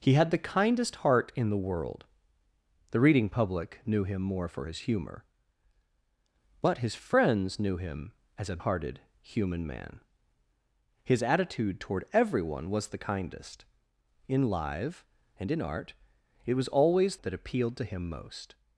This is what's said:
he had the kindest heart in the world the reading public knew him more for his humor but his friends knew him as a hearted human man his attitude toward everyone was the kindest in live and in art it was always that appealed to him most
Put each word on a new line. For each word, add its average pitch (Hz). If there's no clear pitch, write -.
he 135
had 160
the 165
kindest 226
heart 127
in 117
the 101
world 82
the 113
reading 131
public 92
knew 107
him 95
more 95
for -
his 82
humor 87
but 170
his 117
friends 117
knew 98
him 82
as 98
a 90
hearted 80
human 87
man 50
his 120
attitude 120
toward 95
everyone 92
was 104
the 101
kindest -
in 131
live 87
and -
in 165
art 104
it 120
was 131
always 175
that 92
appealed 123
to 123
him 87
most -